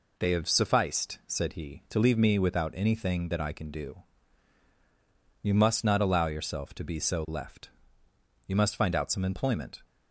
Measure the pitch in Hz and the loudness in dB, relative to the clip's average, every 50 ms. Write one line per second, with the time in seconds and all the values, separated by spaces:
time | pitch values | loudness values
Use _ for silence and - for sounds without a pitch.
0 | _ _ _ _ 92 90 87 85 80 - - - 107 - - 120 95 76 - - | _ _ _ _ 0 0 2 0 0 0 2 2 2 4 2 2 2 0 -4 -6
1 | - - - - _ - - - 87 80 - 87 78 71 71 - _ _ - 110 | -6 -6 -10 -18 _ -8 -4 -2 -2 -4 -4 -8 -10 -10 -12 -16 _ _ 0 2
2 | 110 127 120 110 110 107 104 101 92 90 - 85 80 78 - - 101 110 110 - | 4 4 4 4 4 4 4 4 2 2 2 0 -2 -2 -4 -2 0 0 0 0
3 | - 92 90 87 87 82 85 78 76 76 73 - 80 76 73 78 73 67 - 92 | 0 -2 -2 0 -2 -2 -2 -2 -2 -4 -6 -8 -10 -8 -8 -8 -8 -8 -12 -14
4 | - _ _ _ _ _ _ _ _ _ _ _ _ _ _ _ _ _ _ _ | -20 _ _ _ _ _ _ _ _ _ _ _ _ _ _ _ _ _ _ _
5 | _ _ _ _ _ _ _ _ - 101 101 104 107 110 110 - - 107 101 101 | _ _ _ _ _ _ _ _ 0 2 4 6 6 4 4 2 2 2 4 4
6 | 101 95 92 87 82 80 78 78 - - - 73 69 - - - 78 78 82 78 | 4 4 4 2 2 0 -2 -4 -6 -6 -6 -6 -8 -10 -8 -8 -6 -6 -4 -2
7 | - - 90 82 80 80 78 73 65 - - - - - _ _ _ _ _ _ | -2 -2 -2 -2 -4 -4 -6 -6 -8 -8 -16 -20 -20 -20 _ _ _ _ _ _
8 | _ _ _ _ _ _ _ _ _ - 98 101 104 98 - - 110 92 87 78 | _ _ _ _ _ _ _ _ _ -2 2 2 2 2 2 0 0 0 2 0
9 | 71 - - 101 92 95 95 - - 135 117 80 65 55 - - - _ _ _ | 0 -2 -2 -2 -2 -2 -2 -2 -2 -2 -2 -2 -4 -10 -14 -20 -20 _ _ _
10 | _ _ | _ _